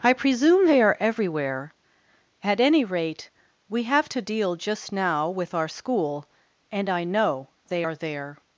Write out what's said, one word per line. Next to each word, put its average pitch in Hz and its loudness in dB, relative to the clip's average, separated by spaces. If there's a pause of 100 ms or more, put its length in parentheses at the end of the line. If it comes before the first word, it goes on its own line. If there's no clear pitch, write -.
I 247 6
presume 285 4
they 285 6
are 208 4
everywhere; 151 -2 (720)
at 202 0
any 285 4
rate, 170 -4 (400)
we 233 -2
have 285 0
to 254 -4
deal 208 -2
just 208 -6
now 170 0
with 185 -6
our 160 -2
school, 156 -4 (440)
and 196 -4
I 175 -2
know 175 -2 (200)
they 175 -2
are 165 -4
there. 147 -8 (200)